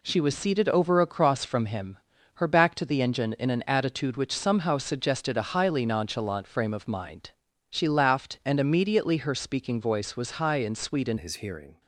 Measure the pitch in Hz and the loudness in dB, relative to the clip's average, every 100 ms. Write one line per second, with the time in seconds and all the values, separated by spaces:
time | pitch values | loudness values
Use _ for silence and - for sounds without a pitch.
0 | - 185 147 - 202 196 202 180 170 175 | 0 0 0 0 0 2 4 2 4 4
1 | 170 - 151 135 - 123 107 107 95 98 | 2 4 4 4 0 -2 0 -4 -6 -12
2 | _ _ _ - 165 165 165 - 170 143 | _ _ _ -4 4 6 6 2 -2 2
3 | 123 123 113 110 127 120 - 135 131 - | 2 2 -2 -2 -2 -2 0 0 0 -2
4 | 139 123 135 - 202 202 165 143 - 139 | -4 -2 -4 -2 0 0 0 -2 -2 -2
5 | 139 131 - 113 107 180 185 147 117 110 | -2 -2 -2 -2 -2 0 0 2 0 0
6 | 107 - 107 101 92 - 110 107 - 98 | -2 -4 -4 -4 -4 -4 -2 -4 -6 -6
7 | 82 85 - _ _ _ _ - 160 147 | -8 -14 -20 _ _ _ _ -2 0 4
8 | 139 131 - - 131 143 139 165 196 214 | 4 2 -2 -8 -2 0 2 2 2 0
9 | - 160 139 131 - 135 - 120 113 107 | 0 -2 -2 -6 -4 -6 -2 -2 0 -2
10 | 104 - 120 - 160 147 110 110 - 147 | -2 -8 -8 -4 -2 0 -2 -4 -4 -2
11 | 120 110 90 - 104 80 71 73 | -2 -4 -4 -10 -10 -10 -14 -20